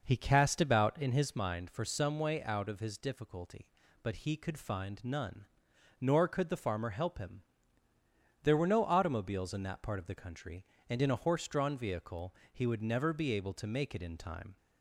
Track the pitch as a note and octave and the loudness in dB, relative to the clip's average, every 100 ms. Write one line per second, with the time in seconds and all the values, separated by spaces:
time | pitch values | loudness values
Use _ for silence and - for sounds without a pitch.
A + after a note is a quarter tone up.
0 | - B2 - C#3 C#3+ - D3+ A2+ G#2+ - | 2 0 6 6 6 2 4 6 6 2
1 | C3+ C3 C#3+ B2 F#2 F2 F2+ - A2+ - | 0 2 0 -2 -2 -2 -6 -6 -4 0
2 | D3 D3+ D#3 D#3 A2+ G#2 G2+ G2 A2+ G2+ | 0 0 -2 -2 -2 -2 -2 -4 -6 -4
3 | C#3 B2 - F#2 F2 - - _ _ _ | -8 -8 -10 -10 -12 -14 -20 _ _ _
4 | A#2 - D#3 D3+ - D3+ - G2 F#2+ G2+ | -6 -4 -4 -2 -4 -8 -6 -4 -4 -6
5 | B2 C#3+ G#2+ G2+ G#2 _ _ _ _ _ | -4 -4 -4 -10 -20 _ _ _ _ _
6 | B2+ D3 F3 - F3 E3+ - G#2+ A2+ G2+ | 4 6 4 0 -2 -2 -2 -2 -2 -2
7 | E3+ - F#2 F#2+ - _ _ _ _ _ | -4 -4 -10 -12 -20 _ _ _ _ _
8 | _ _ _ _ D3 D3+ E3+ A3 - F3 | _ _ _ _ 4 4 6 4 6 4
9 | F3+ A#2 F#2+ F#2+ F#2 G2+ F#2+ G2 - G2+ | 4 0 0 -2 -2 -4 -4 -4 -4 -4
10 | F2 F#2+ F#2 D#2+ - F2 - _ _ A#2+ | -4 -10 -10 -12 -12 -12 -14 _ _ 0
11 | C#3 B2+ E3 E3+ - D3 C#3 C#3 A2+ F2 | 2 2 2 0 0 0 0 -2 -2 -4
12 | - F2 F2+ - - - B2 A2+ A2 A#2+ | -6 -10 -10 -14 -20 -2 -2 0 0 2
13 | D#3 D#3 D3+ G#2 F#2+ F#2 G#2 B2 C#3+ - | 0 0 0 0 -2 -6 -4 -2 -2 -6
14 | E2+ E2 E2+ E2+ G2 F#2 _ _ | -8 -8 -8 -10 -12 -18 _ _